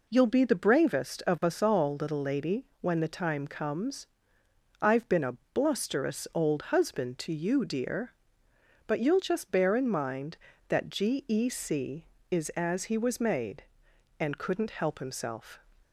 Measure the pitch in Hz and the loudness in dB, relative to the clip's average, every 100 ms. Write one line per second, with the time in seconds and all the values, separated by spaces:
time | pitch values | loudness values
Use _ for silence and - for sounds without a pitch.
0 | _ 233 247 254 262 185 196 269 320 135 | _ 4 6 4 4 4 6 6 6 2
1 | 135 - - 170 175 - 214 202 143 143 | -4 -4 -2 2 0 2 2 4 2 0
2 | 151 151 139 139 147 214 - _ 185 165 | -2 -2 -2 -2 -2 -4 -4 _ -2 0
3 | 160 - 170 147 143 - 147 151 247 - | -2 -2 -2 -2 -6 -6 -4 -4 -6 -8
4 | - _ _ _ _ _ _ _ 208 233 | -16 _ _ _ _ _ _ _ 4 4
5 | - 175 131 123 _ - 302 254 - 151 | 4 0 2 -6 _ 0 2 0 -2 -4
6 | 139 - - 170 156 151 - 311 330 - | -4 -6 -6 0 2 0 2 2 2 -2
7 | 123 127 - 156 175 277 196 139 123 170 | -6 -6 -6 -4 0 0 0 -2 -2 -4
8 | 240 _ _ _ _ _ _ _ - 220 | -6 _ _ _ _ _ _ _ -4 0
9 | 247 381 - 339 - 185 185 226 262 175 | 4 2 2 -4 0 2 4 2 0 0
10 | 131 135 143 - - _ _ 160 - - | -2 -4 -8 -12 -20 _ _ -2 -2 -2
11 | 202 277 - 220 240 - - 151 127 147 | 0 0 0 0 0 -4 -4 -2 -2 -8
12 | _ _ _ 175 151 - 170 185 - 220 | _ _ _ -4 -2 -4 -2 -2 -2 -2
13 | 240 233 226 151 110 - - _ _ _ | -2 0 0 0 -2 -8 -18 _ _ _
14 | _ _ 151 143 - 185 208 - 160 - | _ _ -4 -2 -4 -2 -4 -2 -4 -4
15 | 131 - 120 113 - - _ _ _ | -8 -6 -8 -8 -14 -20 _ _ _